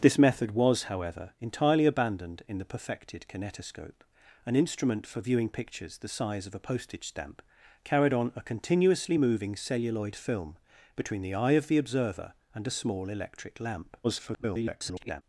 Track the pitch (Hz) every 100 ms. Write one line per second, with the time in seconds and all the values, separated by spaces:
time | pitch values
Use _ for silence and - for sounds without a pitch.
0 | 143 - 139 - 113 104 127 117 - 95
1 | 87 - 87 _ 117 - 147 156 151 135
2 | 117 95 87 87 - 98 92 120 - 104
3 | - 87 - 95 101 - 90 - - _
4 | _ _ - _ - 127 170 - 127 107
5 | - 120 110 123 110 - 113 - 85 -
6 | 107 - 110 101 95 95 - 127 - 90
7 | - 82 73 - _ _ - _ - 147
8 | 143 123 120 - - 113 - 175 185 180
9 | - 170 127 110 101 101 - 123 117 113
10 | 104 - - 110 78 87 _ - - -
11 | - 104 95 95 123 151 143 151 123 131
12 | 117 92 - - _ 110 110 - 117 95
13 | 95 104 87 - - - 113 92 87 -
14 | 120 - - 110 113 98 113 - - 90
15 | - 76